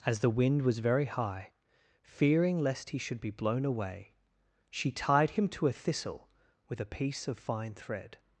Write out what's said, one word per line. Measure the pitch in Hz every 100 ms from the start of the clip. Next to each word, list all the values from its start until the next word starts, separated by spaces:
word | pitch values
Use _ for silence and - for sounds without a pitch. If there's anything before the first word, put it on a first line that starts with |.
As | - 110
the | 127
wind | 113 127 143
was | 127 113
very | 117 131
high, | 143 - 107 95 - _ _ _ _ _
fearing | _ - 143 160 180 175
lest | 135 135 -
he | 131
should | - 123
be | 113
blown | 104 107 123
away, | 139 117 95 92 98 _ _ _ _ _ _
she | - 139
tied | - - 143 151
him | - 202
to | - 147
a |
thistle | - - 156 101 - - _ _ _ _
with | 113
a |
piece | 107 - 139 139 -
of | 123
fine | - 110 110
thread. | 107 - 104 - - _ _